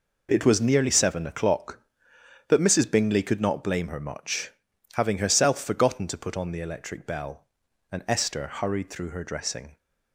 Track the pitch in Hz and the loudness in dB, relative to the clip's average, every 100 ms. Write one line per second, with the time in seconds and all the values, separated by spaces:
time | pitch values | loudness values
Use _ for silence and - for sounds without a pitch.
0 | _ _ - 110 127 104 117 139 131 - | _ _ 0 4 6 4 4 4 4 4
1 | 95 85 78 - 107 82 - - _ _ | 2 0 -8 0 2 2 -2 -18 _ _
2 | _ _ - - _ 151 185 - 117 110 | _ _ -20 -20 _ 4 6 4 4 2
3 | 107 104 98 104 104 76 98 90 85 78 | 4 2 2 0 2 0 -2 -2 -4 -6
4 | 73 - - - - _ _ _ _ - | -8 -10 -6 -6 -8 _ _ _ _ -2
5 | 110 95 101 - 143 131 - 107 123 - | 0 0 2 4 4 2 -4 2 2 0
6 | 95 - 92 92 87 85 82 82 - - | -8 -6 -6 -6 -4 -6 -6 -8 -10 -12
7 | - 78 71 73 _ _ _ _ _ 92 | -8 -6 -8 -12 _ _ _ _ _ -8
8 | - 117 - 78 71 - 98 98 95 - | -2 -2 0 -6 -8 -4 -2 -2 -4 -8
9 | 85 87 82 76 - 60 71 76 _ _ | -8 -8 -8 -8 -6 -8 -14 _ _ _
10 | _ | _